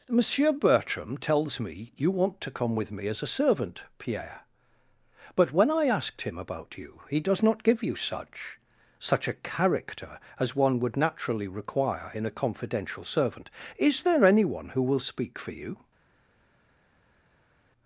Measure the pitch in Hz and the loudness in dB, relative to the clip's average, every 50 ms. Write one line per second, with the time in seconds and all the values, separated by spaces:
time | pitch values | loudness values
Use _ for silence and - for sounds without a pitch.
0 | _ - 240 240 233 - - - 285 311 277 294 - 170 131 107 - - - - | _ 2 2 2 4 4 2 4 4 4 4 4 6 6 6 6 4 -2 -6 -6
1 | - 104 131 151 - - 156 147 156 156 - - 113 90 76 90 113 120 _ - | -6 -8 -8 -6 0 2 2 2 2 0 -4 -4 -6 -6 -6 -10 -14 -14 _ -2
2 | 135 180 190 185 185 196 185 _ - - 131 - 123 117 113 110 104 90 104 98 | 0 0 2 2 0 0 -2 _ -10 -10 -4 -2 0 0 0 0 -2 -4 -6 -6
3 | 98 104 110 - 147 135 - - 294 294 202 139 113 90 87 - - - _ _ | -4 -4 -4 -4 -4 -6 -2 2 2 2 2 2 0 -6 -6 -14 -20 -20 _ _
4 | - 127 107 92 80 - - - _ _ _ _ _ _ _ _ _ _ _ _ | -6 -6 -4 -4 -6 -10 -14 -18 _ _ _ _ _ _ _ _ _ _ _ _
5 | _ _ _ _ - - - - 180 135 135 170 214 285 311 320 302 269 220 160 | _ _ _ _ -20 -4 2 2 2 4 6 4 4 4 4 2 2 2 2 0
6 | - - _ - - 104 85 87 90 - 87 82 78 _ - - 85 - - - | -2 -6 _ -6 -8 -6 -6 -6 -8 -8 -8 -10 -10 _ -14 -14 -14 -14 -16 -20
7 | - - 143 156 151 190 196 - 220 220 220 220 - 226 247 226 226 151 104 - | -10 -4 -4 -2 0 0 2 4 4 2 2 4 2 2 2 2 0 -4 -4 -4
8 | - - - 76 - _ - - - - - _ _ _ _ _ _ _ _ _ | -4 -6 -6 -6 -8 _ -14 -16 -14 -14 -16 _ _ _ _ _ _ _ _ _
9 | - - - 127 - - 107 _ - - - - 175 190 160 - - - - - | 0 0 0 0 0 -6 -6 _ -10 -8 -2 0 2 2 2 0 -4 -8 -12 -12
10 | 92 78 73 - - - - - 135 123 - 139 135 135 131 120 123 120 104 135 | -12 -14 -14 -18 -20 -20 -4 -4 -4 -2 2 2 2 2 2 2 0 -2 0 0
11 | 151 165 - - - - 117 107 104 95 92 107 107 - - 139 135 127 90 - | 0 0 -2 -4 -4 -4 -2 -2 -4 -6 -8 -10 -10 -4 -2 0 0 0 -2 -4
12 | - - - 110 110 110 - - - 120 104 - 127 110 - 107 95 - - - | -8 -10 -8 -6 -6 -6 -4 -2 -2 -2 -2 -4 -6 -4 -4 -4 -4 -6 -10 -10
13 | - - - 156 139 113 - - - - _ - - - - - 262 294 262 - | -10 -2 0 0 0 0 -2 -8 -18 -18 _ -18 -18 -16 -4 2 2 2 2 2
14 | - 359 349 302 220 185 202 220 208 156 95 80 82 - - 131 127 127 139 131 | 2 2 4 8 8 8 8 6 4 2 0 -6 -8 -4 -2 0 2 2 2 0
15 | 131 - - - 127 - _ - - - 78 76 - 98 - - - _ _ _ | 0 -4 -4 -6 -6 -6 _ -12 -12 -10 -10 -8 -10 -10 -10 -12 -16 _ _ _
16 | _ _ _ _ _ _ _ _ _ _ _ _ _ _ _ _ _ _ _ _ | _ _ _ _ _ _ _ _ _ _ _ _ _ _ _ _ _ _ _ _
17 | _ _ _ _ _ _ _ _ _ _ _ _ _ _ _ _ _ | _ _ _ _ _ _ _ _ _ _ _ _ _ _ _ _ _